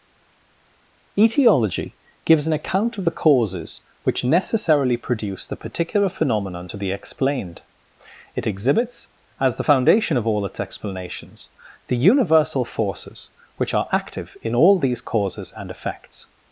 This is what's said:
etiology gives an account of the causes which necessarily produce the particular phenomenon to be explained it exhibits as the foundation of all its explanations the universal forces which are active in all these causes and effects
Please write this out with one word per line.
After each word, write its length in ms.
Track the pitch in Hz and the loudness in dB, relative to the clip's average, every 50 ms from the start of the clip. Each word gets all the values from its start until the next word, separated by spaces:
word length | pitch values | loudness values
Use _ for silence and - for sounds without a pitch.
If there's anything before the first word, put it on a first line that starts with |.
| _ _ _ _ _ _ _ _ _ _ _ _ _ _ _ _ _ _ _ _ _ _ _ - | _ _ _ _ _ _ _ _ _ _ _ _ _ _ _ _ _ _ _ _ _ _ _ 4
etiology 760 | 214 226 - 294 269 233 165 127 110 98 - - - - _ _ _ _ _ _ _ | 4 4 4 4 6 6 6 6 2 0 0 -4 -6 -6 _ _ _ _ _ _ _
gives 220 | - 160 151 139 | 4 4 4 4
an 60 | 160 | 0
account 440 | 160 147 - - - 196 220 240 - | -2 -2 -2 -2 -2 0 0 0 -2
of 100 | 208 180 | -2 -2
the 60 | 165 | -2
causes 720 | - - - 156 143 127 113 92 90 87 80 - - - _ _ _ _ | -2 2 4 4 4 6 4 0 -2 -6 -4 -6 -6 -8 _ _ _ _
which 220 | _ 131 117 - - | _ -2 -2 0 0
necessarily 720 | 123 147 180 - - - 208 - - 156 147 135 127 123 | 2 2 2 0 0 -2 -2 2 2 2 2 2 0 0
produce 500 | 120 - - 123 110 113 101 95 - - | -2 -2 -4 -2 -2 -2 -4 -4 -6 -6
the 100 | - 131 | -8 -8
particular 520 | - - 107 - - 170 - - 202 202 185 | -8 -8 -8 -4 -4 -4 0 0 0 0 0
phenomenon 600 | - - 160 135 117 107 101 95 90 87 90 | 0 -2 0 0 0 0 -2 -4 -6 -8 -8
to 120 | - - 101 | -8 -6 -4
be 120 | 104 95 | -4 -4
explained 720 | 95 101 - - - - 135 135 143 131 101 87 85 - _ _ _ _ _ _ _ _ - - - - - _ _ | -4 -4 -6 -12 -4 -2 0 0 0 -2 -4 -6 -10 -14 _ _ _ _ _ _ _ _ -20 -20 -20 -20 -20 _ _
it 120 | 127 - | -4 -4
exhibits 640 | 110 95 98 101 123 151 214 247 - - - - _ _ _ _ _ _ _ | -2 -4 -2 0 0 2 2 0 -2 -6 -12 -12 _ _ _ _ _ _ _
as 160 | 135 131 - | -2 -2 0
the 80 | - | 0
foundation 540 | 123 - 143 131 127 143 185 226 - - 156 | 2 2 2 4 4 4 4 2 2 0 -2
of 100 | 123 104 | 0 0
all 200 | 113 107 104 101 | 0 -2 -2 -2
its 140 | 95 - - | -4 -6 -6
explanations 920 | 101 - - - - 104 95 92 92 87 - - - - - - - - _ _ - - - _ _ | -8 -8 -8 -8 -8 -8 -6 -6 -8 -8 -10 -12 -14 -14 -10 -10 -10 -10 _ _ -20 -20 -20 _ _
the 100 | - 127 | -4 -2
universal 680 | 120 127 175 254 294 - 143 160 160 151 - - 135 120 | 4 4 4 4 4 2 4 4 2 2 2 -2 -4 -4
forces 680 | - - - 107 98 90 - - - - - - - _ _ - _ _ | -2 -2 -2 -2 -2 -2 -6 -8 -8 -8 -12 -12 -12 _ _ -20 _ _
which 160 | - 123 - - | -6 -4 -2 0
are 160 | 107 110 - | -2 0 0
active 460 | - 190 - - - 98 85 - - - | -2 -2 -2 -4 -10 -10 -10 -10 -14 -8
in 140 | - 113 117 | -4 -2 2
all 240 | 120 147 190 202 175 | 4 6 6 6 4
these 220 | 143 127 123 - | 2 0 0 -2
causes 520 | - - - 110 101 95 - - 95 - - | -4 -2 -2 0 0 -2 -4 -6 -8 -10 -8
and 140 | 110 98 90 | -10 -10 -10
effects 580 | 90 - - 104 - - - - - - - - _ _ _ _ | -10 -6 -6 -6 -6 -6 -16 -14 -14 -14 -14 -14 _ _ _ _